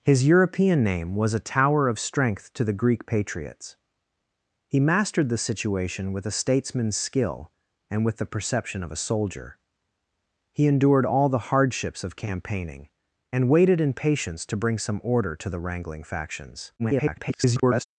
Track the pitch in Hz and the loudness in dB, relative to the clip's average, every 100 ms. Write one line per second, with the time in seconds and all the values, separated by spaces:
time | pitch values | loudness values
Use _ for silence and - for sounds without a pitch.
0 | - 135 135 180 180 - 190 165 107 90 | 4 4 6 6 4 2 4 4 4 2
1 | 85 101 110 107 - 135 139 151 135 110 | -2 0 0 0 -2 2 4 4 2 -2
2 | - - 127 98 - - 107 98 120 120 | -4 0 0 -2 -10 -4 -2 2 0 0
3 | - 110 101 87 69 58 - _ _ _ | 0 -2 -2 -8 -10 -14 -20 _ _ _
4 | _ _ _ _ _ _ _ 139 143 180 | _ _ _ _ _ _ _ 2 2 2
5 | 208 - 139 117 - 107 110 98 92 - | 0 0 0 0 -2 -4 -2 -2 -2 -4
6 | 95 98 104 - - 135 - 127 110 101 | -6 -4 -6 -4 0 0 0 -4 -2 -4
7 | - 135 104 64 82 _ _ _ _ 107 | -4 -2 -2 -4 -14 _ _ _ _ -2
8 | 113 - 104 107 - 123 - 98 85 80 | -2 -2 -6 -6 -2 -4 -4 -8 -8 -8
9 | - 110 104 67 62 - _ _ _ _ | -4 -2 -2 -6 -14 -20 _ _ _ _
10 | _ _ _ _ _ - 147 139 139 139 | _ _ _ _ _ 0 2 6 6 4
11 | 120 131 143 127 - 135 135 - 92 - | 4 2 2 0 0 2 2 0 -6 -6
12 | 92 - 107 92 - 101 85 69 73 _ | -10 -8 -6 -6 -4 -6 -6 -12 -20 _
13 | _ _ _ 127 123 156 185 175 147 123 | _ _ _ 0 4 4 4 4 0 0
14 | 156 147 - 82 - 107 113 110 - 104 | -2 -2 -4 -10 -6 -2 0 -2 -4 -4
15 | 117 123 95 80 101 85 87 87 82 78 | 0 0 0 -6 -6 -6 -6 -6 -8 -12
16 | 76 87 76 - 67 60 - _ 113 131 | -8 -8 -8 -10 -14 -16 -20 _ -2 0
17 | 147 - - - 127 120 123 120 - | 0 -4 -8 0 2 4 2 2 -2